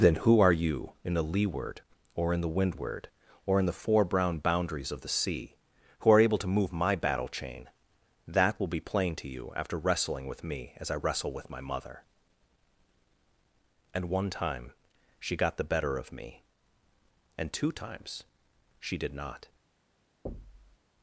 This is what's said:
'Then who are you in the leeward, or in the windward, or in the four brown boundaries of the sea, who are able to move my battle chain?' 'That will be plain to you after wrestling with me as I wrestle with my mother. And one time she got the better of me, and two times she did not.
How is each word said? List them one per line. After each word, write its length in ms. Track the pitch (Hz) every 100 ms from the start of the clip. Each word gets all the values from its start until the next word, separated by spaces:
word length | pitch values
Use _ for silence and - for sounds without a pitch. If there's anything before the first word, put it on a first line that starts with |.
'Then 140 | 90
who 240 | 80 117 113
are 140 | 95
you 400 | 85 82 67 - _
in 100 | -
the 80 | 85
leeward, 600 | 78 95 104 69 53 - _ _ _
or 180 | - 85
in 80 | 87
the 140 | 85
windward, 520 | 85 95 76 62 55 - _ _ -
or 140 | - 98
in 80 | 92
the 120 | -
four 240 | - 107
brown 360 | 92 95 90 82
boundaries 520 | 87 87 85 76 69
of 100 | 71
the 60 | -
sea, 480 | - - 76 58 _ _ _ _ _
who 100 | 113
are 100 | 107
able 200 | 110 104
to 80 | 90
move 260 | 101 95
my 220 | 82 90
battle 320 | 95 78 64 64
chain?' 420 | - 65 62 62 _ _ _ _ _
'That 340 | - 90 92 -
will 80 | 92
be 120 | 80
plain 360 | - 101 92
to 120 | 80 69
you 260 | 64 57
after 220 | - 85 85
wrestling 480 | 85 87 - 69
with 180 | 67 64
me 300 | 82 69 60 -
as 120 | 76
I 60 |
wrestle 360 | 76 80 73 76
with 200 | 67 -
my 100 | 64
mother. 420 | 67 65 62 - _ _ _ _ _ _ _ _ _ _ _ _ _ _ _ _ _ _ _
And 120 | 92
one 260 | 90 95 98
time 420 | - 82 65 60 - _ _ _ _
she 160 | -
got 220 | 85 85 -
the 60 |
better 340 | 78 80 73 65
of 140 | -
me, 340 | 62 57 - _ _ _ _ _ _ _ _ _ -
and 160 | 80
two 180 | - 151
times 520 | - 117 107 - - - _ _ _ _ _
she 180 | - 85
did 160 | 76
not. 360 | 69 71 - - _ _ _ _ _ _ _ - - - - - _ _ _